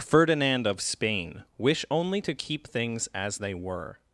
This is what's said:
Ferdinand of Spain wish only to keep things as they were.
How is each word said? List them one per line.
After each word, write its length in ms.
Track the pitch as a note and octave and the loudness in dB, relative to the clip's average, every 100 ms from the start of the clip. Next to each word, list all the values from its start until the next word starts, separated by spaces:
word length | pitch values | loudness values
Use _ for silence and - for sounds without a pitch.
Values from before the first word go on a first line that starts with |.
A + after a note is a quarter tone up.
Ferdinand 640 | - D3+ E3 D#3 C#3 B2+ A2 | 6 6 6 4 2 2 2
of 140 | F#2 | 0
Spain 600 | - - A2 G#2 E2+ - - - | -4 -2 -2 -2 -4 -12 -16 0
wish 280 | A#2+ D#3+ - | 2 2 0
only 320 | D#3 F3+ G3+ | 0 2 -2
to 140 | G3+ | -2
keep 320 | D3 - D3+ - | -6 -6 -6 -4
things 400 | A#2 A#2 A2+ - | -2 -2 -4 -6
as 240 | G2 G2+ - | -4 -4 -4
they 160 | G2 | -6
were. 460 | F2+ F#2 F2+ D2+ - _ | -6 -6 -6 -8 -14 _